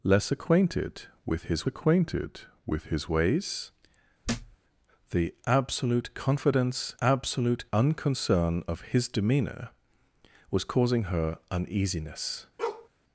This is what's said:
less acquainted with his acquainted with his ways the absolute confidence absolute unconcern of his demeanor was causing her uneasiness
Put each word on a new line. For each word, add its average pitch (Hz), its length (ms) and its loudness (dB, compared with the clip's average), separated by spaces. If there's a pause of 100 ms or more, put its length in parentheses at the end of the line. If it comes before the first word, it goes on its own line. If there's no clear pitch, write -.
less 98 280 4
acquainted - 720 2 (240)
with 80 160 -2
his 82 240 -2
acquainted - 760 0 (260)
with 78 160 -2
his 78 260 -4
ways 87 640 0 (1400)
the 85 240 0 (120)
absolute 123 680 0
confidence 135 880 0
absolute 123 720 0
unconcern 104 960 2
of 85 140 -6
his - 280 -2
demeanor 113 600 -2 (800)
was 95 140 0
causing 123 400 2
her 82 340 -2 (120)
uneasiness 90 960 -4 (680)